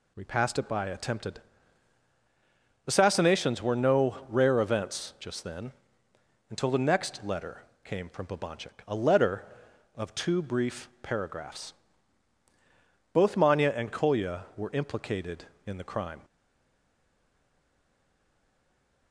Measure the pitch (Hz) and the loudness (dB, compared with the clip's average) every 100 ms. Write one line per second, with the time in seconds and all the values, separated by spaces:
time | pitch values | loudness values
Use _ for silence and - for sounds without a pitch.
0 | _ - 95 120 120 - 107 107 95 87 | _ -18 -4 0 2 0 -2 -4 -4 -6
1 | - 113 98 - _ _ _ _ _ _ | -4 -4 -6 -10 _ _ _ _ _ _
2 | _ _ _ _ _ _ _ _ - - | _ _ _ _ _ _ _ _ 0 4
3 | 196 196 170 - 139 117 117 120 131 135 | 6 6 4 4 0 -2 0 2 4 4
4 | 131 - - 113 131 123 104 113 92 - | 2 -2 -2 4 4 4 2 0 -2 -8
5 | - - 87 - 90 82 120 - _ _ | -12 -14 -14 -10 -10 -10 -12 -14 _ _
6 | _ _ _ _ _ 110 131 131 135 185 | _ _ _ _ _ -2 0 2 2 2
7 | - - 101 90 80 - - _ - 98 | -2 -8 -6 -6 -6 -16 -20 _ -10 -8
8 | 87 - 92 87 87 80 - - - 110 | -8 -12 -10 -8 -8 -10 -16 -18 -8 0
9 | 127 190 110 98 - - - _ _ - | 4 6 4 0 -10 -20 -20 _ _ -10
10 | 107 - - 175 143 123 123 - - _ | -8 -4 -2 -2 0 0 0 -4 -18 _
11 | - 113 90 82 71 - - _ _ _ | -6 -4 -4 -8 -12 -14 -16 _ _ _
12 | _ _ _ _ _ _ _ _ _ _ | _ _ _ _ _ _ _ _ _ _
13 | _ 160 202 208 151 147 147 120 117 - | _ 4 4 6 6 6 4 0 -6 0
14 | 151 131 92 87 92 - 104 139 143 113 | 2 2 0 -6 -10 -10 -4 -4 -4 -8
15 | - 101 87 85 - _ - 92 90 113 | -4 -6 -6 -12 -14 _ -12 -10 -6 -6
16 | 87 76 - _ _ _ _ _ _ _ | -6 -10 -18 _ _ _ _ _ _ _
17 | _ _ _ _ _ _ _ _ _ _ | _ _ _ _ _ _ _ _ _ _
18 | _ _ _ _ _ _ _ _ _ _ | _ _ _ _ _ _ _ _ _ _
19 | _ | _